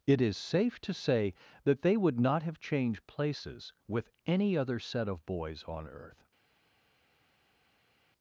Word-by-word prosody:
It 140 -1 +7
is 115 -6 +3
safe 205 - +1
to 195 - -4
say 115 - +2 0.3
that 140 -1 +3
they 180 +4 +6
would 170 - +3
not 140 +6 +4
have 165 -1 -5
changed 125 - -1
places 145 -2 -5 0.2
with 115 +1 -3 0.2
any 185 +2 +3
other 130 -4 0
set 115 0 -3
of 90 -6 -6
boys 80 -4 -6
on 80 -1 -8
earth. - - -18
130 Hz, 145 wpm, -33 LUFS, 105-160 Hz, 0.3 s, It